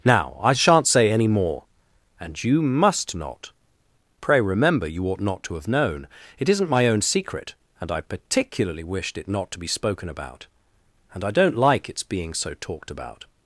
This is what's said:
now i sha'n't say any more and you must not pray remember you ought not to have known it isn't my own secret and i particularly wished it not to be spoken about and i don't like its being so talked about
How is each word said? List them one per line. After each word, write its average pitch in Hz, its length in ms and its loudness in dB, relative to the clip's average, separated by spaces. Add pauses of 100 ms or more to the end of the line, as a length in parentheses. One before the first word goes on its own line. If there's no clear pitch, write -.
now 95 380 4
i 120 120 4
sha'n't 160 340 6
say 113 240 4
any 113 160 2
more 90 380 0 (540)
and 78 240 -12
you 139 180 2
must 156 540 0
not 73 360 -10 (680)
pray 143 220 4
remember 107 460 2
you 85 200 -4
ought 92 120 -2
not 98 240 -4
to 87 120 -8
have 80 120 -8
known 110 400 -2 (320)
it 143 100 0
isn't 196 200 2
my 123 180 4
own 110 140 4
secret - 520 -4 (260)
and 87 120 -8
i 80 100 -2
particularly - 840 -4
wished 90 340 -8
it - 100 -10
not 98 240 -4
to - 80 -12
be 85 80 -10
spoken 98 420 -4
about 69 380 -12 (680)
and 90 100 -8
i 101 80 -2
don't 170 260 2
like 127 320 2
its - 140 -10
being 82 300 -6
so 80 260 -6
talked - 320 -10
about 64 340 -12 (200)